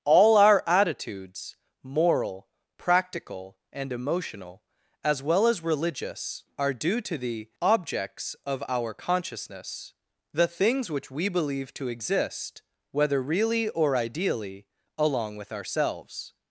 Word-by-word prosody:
All 195 +9 +8
our 205 -1 +8
attitudes, 140 - 0 0.3
moral, 135 - +1 0.3
practical, 175 - 0
and 135 -2 -5
emotional, 120 - -5 0.4
as 150 -3 +1
well 170 +9 +3
as 235 -7 +2
religious, 160 -3 -3
are 140 0 +1
due 175 - 0
to 165 - -4
the 115 -3 -5
"objects" 180 - 0
of 140 -1 -3
our 120 -4 -2
consciousness, 180 - -4 0.4
the 170 +3 +4
things 220 +8 +1
which 140 -3 -5
we 165 +9 -1
believe 140 -7 -2
to 135 - -5
exist, 120 -2 -2 0.3
whether 140 -1 +2
really 215 - +1
or 155 -7 +2
ideally, 115 - -2 0.3
along 125 -9 0
with 105 0 -11
ourselves. 100 -3 -4
145 Hz, 120 wpm, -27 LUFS, 120-180 Hz, 0.4 s, All